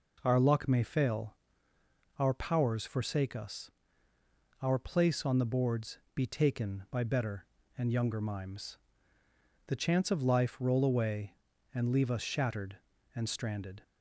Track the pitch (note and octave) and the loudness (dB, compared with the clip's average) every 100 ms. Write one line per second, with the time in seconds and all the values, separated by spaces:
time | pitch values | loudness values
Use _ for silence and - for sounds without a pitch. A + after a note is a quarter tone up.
0 | _ _ B2 B2+ C3 D3 - B2+ A2+ D#3 | _ _ 2 4 6 4 4 2 2 0
1 | C3+ G#2+ G#2+ _ _ _ _ _ _ _ | 0 -2 -6 _ _ _ _ _ _ _
2 | _ - C3+ B2+ - E3 C3 A2+ - C3+ | _ -2 -2 -2 0 2 2 0 -4 -4
3 | - D3+ C#3 A#2+ G#2+ - - _ _ _ | -2 -2 -2 -4 -10 -14 -16 _ _ _
4 | _ _ _ _ _ _ C3 C3 - F3 | _ _ _ _ _ _ -2 0 0 2
5 | F3 - C#3 B2+ A#2 B2+ B2 A#2 A2+ - | 2 2 2 2 2 2 0 -2 -6 -16
6 | _ - B2+ - D3+ - G#2 G2 F#2+ B2 | _ -4 -4 2 2 2 -4 -6 -6 -4
7 | A#2+ B2+ A2 G2 _ _ _ - A#2+ A#2+ | 0 0 -2 -6 _ _ _ -4 0 2
8 | A#2+ A2 G#2+ G2 F#2+ G2 - - _ _ | 0 0 -4 -4 -8 -10 -12 -16 _ _
9 | _ _ _ _ _ _ - C3+ - F3 | _ _ _ _ _ _ -8 -4 0 0
10 | F#3 F3 B2+ B2 B2 - B2+ C3 C3+ B2 | 0 0 2 2 2 0 0 2 2 2
11 | A2 G#2+ G#2 _ _ _ _ B2 A#2+ C3 | 0 -2 -8 _ _ _ _ -2 0 2
12 | B2 A#2 - - B2+ A2 G2 G2 _ _ | 2 -2 -2 -2 -2 -2 -8 -12 _ _
13 | _ A#2 A2+ - A2+ G#2 G2 F#2+ _ _ | _ -6 -6 -4 -4 -4 -8 -14 _ _